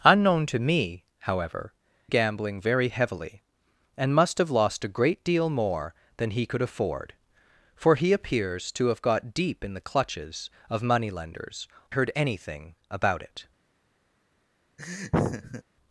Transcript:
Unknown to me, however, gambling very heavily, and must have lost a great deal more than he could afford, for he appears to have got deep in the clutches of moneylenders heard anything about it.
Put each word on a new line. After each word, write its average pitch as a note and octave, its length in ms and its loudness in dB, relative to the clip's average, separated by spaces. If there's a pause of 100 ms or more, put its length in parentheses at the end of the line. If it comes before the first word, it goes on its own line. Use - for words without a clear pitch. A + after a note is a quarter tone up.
Unknown F3+ 440 6
to - 100 -4
me, A#2 460 0 (160)
however, F2+ 540 -4 (320)
gambling G#2+ 560 0
very B2 280 2
heavily, F#2 520 -2 (560)
and C#3 160 0
must E3 240 4
have E3+ 140 2
lost G#2+ 320 2
a G2+ 100 -8
great B2+ 300 2
deal E3 260 2
more G2 460 -2 (220)
than A2+ 140 -2
he A#2 140 -2
could B2 160 -4
afford, F2+ 520 -4 (600)
for D#3+ 220 6
he F3 160 2
appears G2 600 -2
to B2 160 0
have A2+ 140 0
got A2+ 320 0
deep E3+ 300 -4
in G2+ 100 -8
the F#2+ 80 -10
clutches - 720 -4 (180)
of A2+ 140 -2
moneylenders G#2 840 -4 (220)
heard C3 260 0
anything E2+ 580 -4 (160)
about G2 320 0
it. - 240 -16 (2500)